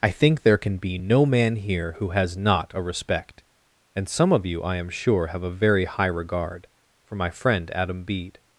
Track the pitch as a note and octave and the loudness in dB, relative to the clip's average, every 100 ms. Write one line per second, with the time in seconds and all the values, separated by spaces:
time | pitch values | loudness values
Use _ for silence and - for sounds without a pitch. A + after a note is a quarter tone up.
0 | A2 - D3+ D#3 A2+ G#2 G#2 F#2 F#2 F#2 | 0 4 2 6 4 4 2 -4 -4 -6
1 | F#2 B2 C#3+ B2 A2+ A2+ G2+ F2+ E2+ E2+ | 2 4 4 4 2 0 -2 -2 -4 -6
2 | G2 G2 F2+ F#2 G#2 F2+ - F#2+ F2 - | -2 0 -2 0 2 2 0 -6 -6 -8
3 | - E2+ - - _ _ _ _ _ G2 | -4 -4 -4 -20 _ _ _ _ _ -6
4 | F#2+ - F3+ D3 F2+ E2 E2+ F2+ F2+ - | -6 0 2 2 0 -4 -4 -4 -6 -2
5 | - G2+ D#2+ F2 F2+ F2+ G#2+ G2+ F2+ - | 2 2 0 -4 -8 0 2 2 0 0
6 | F#2+ E2+ E2+ F2+ E2+ F2 - _ _ _ | 0 0 -4 -4 -4 -10 -18 _ _ _
7 | _ G#2 F2 - C3 G2+ E2 E2+ F#2 F#2 | _ -4 -4 0 0 0 -2 -4 -4 -4
8 | F2+ F#2+ F2+ _ _ | -6 -6 -6 _ _